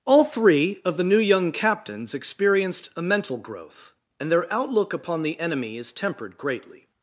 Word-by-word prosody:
All 280 +3 +7
three 205 - +3
of 180 -1 -2
the 180 - 0
new 200 +4 +4
young 190 -5 +3
captains 120 - -2
experienced 195 +5 +1
a 165 - -7
mental 180 -7 0
growth, 115 - -16 0.3
and 145 +4 -5
their 170 +1 +2
outlook 225 -8 0
upon 170 -1 -4
the 155 +1 -4
enemy 135 -9 -4
is 120 0 -5
tempered 200 +10 -6
greatly. - - -7
180 Hz, 170 wpm, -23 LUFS, 150-205 Hz, 0.3 s, All